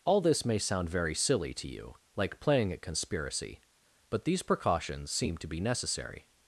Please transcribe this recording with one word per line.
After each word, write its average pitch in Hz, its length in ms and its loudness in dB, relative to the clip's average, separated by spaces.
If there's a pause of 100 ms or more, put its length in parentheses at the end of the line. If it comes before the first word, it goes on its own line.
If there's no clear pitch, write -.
All 196 160 6
this 165 240 4
may 117 140 2
sound 90 320 0
very 85 240 0
silly 82 400 2
to - 140 -10
you, 57 280 -10 (200)
like 98 240 -2
playing 123 320 4
at 80 100 -6
conspiracy. - 800 -6 (480)
But - 140 -2
these 175 200 0
precautions 76 680 0
seem 85 280 -2
to - 80 -10
be 80 120 -6
necessary. 90 680 -4 (200)